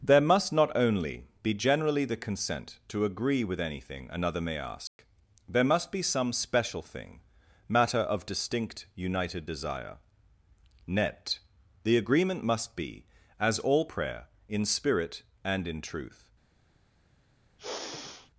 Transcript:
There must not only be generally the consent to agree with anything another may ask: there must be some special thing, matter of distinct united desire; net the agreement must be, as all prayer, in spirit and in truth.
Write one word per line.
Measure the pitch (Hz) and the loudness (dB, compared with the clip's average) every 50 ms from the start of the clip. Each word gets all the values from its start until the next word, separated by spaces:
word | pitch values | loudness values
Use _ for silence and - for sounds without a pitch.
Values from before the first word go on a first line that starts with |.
| - | 6
There | - 139 147 | 8 6 6
must | 147 156 180 202 202 - | 8 6 4 4 4 2
not | 156 156 151 147 - | 4 4 4 4 4
only | 123 123 117 107 95 80 73 62 60 62 - _ _ - | 4 4 4 4 2 0 -2 -6 -8 -12 -18 _ _ -2
be | 110 107 | -2 0
generally | 101 113 131 139 151 156 151 147 143 139 | 2 2 2 2 4 2 2 2 2 0
the | 120 117 | 0 -2
consent | 110 - 110 101 92 - - 82 67 57 - - _ _ | -4 -4 -6 -4 -4 -4 -4 -4 -6 -6 -12 -20 _ _
to | - - 104 104 | -6 -2 0 0
agree | 104 92 95 117 139 139 131 113 | 0 0 -2 0 0 2 0 0
with | 90 92 82 | -2 -2 -2
anything | 85 80 73 69 - - 67 67 65 - | -2 -4 -4 -8 -10 -12 -12 -12 -12 -8
another | - 87 87 87 80 85 | -4 0 0 0 0 0
may | 85 85 80 | -2 -2 -4
ask: | 73 67 60 52 - - - _ - - _ _ _ _ _ _ _ _ | -4 -6 -8 -8 -10 -12 -16 _ -20 -20 _ _ _ _ _ _ _ _
there | - - 123 127 | 0 2 4 6
must | 135 156 175 - - | 6 4 2 2 -4
be | - 190 | -6 -4
some | 175 - - 135 127 123 120 | -2 0 0 0 0 0 -2
special | - - - - 120 113 - - 85 | -4 -4 2 2 2 2 2 -6 -8
thing, | - - - - 53 50 - - - _ _ - _ _ - _ _ - | -8 -8 -12 -12 -12 -12 -18 -20 -20 _ _ -20 _ _ -20 _ _ 2
matter | 110 120 120 113 - 117 | 4 4 4 6 2 0
of | 101 - 104 98 - | 2 2 0 -2 -2
distinct | - 95 - - - 123 120 113 107 - - - _ _ | -6 -6 -6 -4 -2 -2 -2 -2 -4 -8 -16 -18 _ _
united | - 90 92 92 92 90 85 92 90 | -4 -2 -2 0 0 -2 -2 -4 -8
desire; | 78 82 80 69 78 76 69 64 57 50 50 - _ _ _ _ _ _ _ _ _ _ - _ _ _ _ _ - | -6 -6 -8 -6 -4 -4 -4 -6 -8 -10 -14 -16 _ _ _ _ _ _ _ _ _ _ -20 _ _ _ _ _ -8
net | - 90 104 101 - - - _ - - - _ _ _ _ _ _ _ _ | -2 0 0 0 0 -2 -8 _ -8 -8 -8 _ _ _ _ _ _ _ _
the | _ 110 117 | _ 2 4
agreement | 117 101 107 131 160 185 185 185 165 - | 4 4 4 2 2 4 2 -2 -2 0
must | 113 117 - - - _ | -2 0 -2 -2 -8 _
be, | - 80 64 52 52 - _ _ - _ _ _ _ | -8 -8 -8 -8 -14 -20 _ _ -20 _ _ _ _
as | 107 113 110 110 | 0 0 0 0
all | - 127 139 151 160 | 2 2 2 2 2
prayer, | 156 - 90 78 65 62 57 60 _ _ _ _ - | -2 -4 -4 -4 -4 -4 -8 -14 _ _ _ _ -6
in | 107 104 107 | -4 -2 -2
spirit | 104 - - - 143 120 87 82 80 - - - _ _ _ - | -2 -4 -2 0 2 2 2 0 -2 -6 -16 -18 _ _ _ -4
and | 98 95 95 87 | -4 -2 -2 -4
in | 85 80 78 | -4 -6 -8
truth. | 73 - - 80 65 55 - - _ _ _ _ _ _ _ _ _ _ _ _ _ _ _ _ _ _ _ _ _ _ _ _ _ _ _ _ - - - - - - - - - - - - - _ _ | -10 -8 -8 -10 -10 -10 -14 -20 _ _ _ _ _ _ _ _ _ _ _ _ _ _ _ _ _ _ _ _ _ _ _ _ _ _ _ _ -12 -10 -10 -8 -10 -10 -12 -12 -14 -16 -18 -18 -20 _ _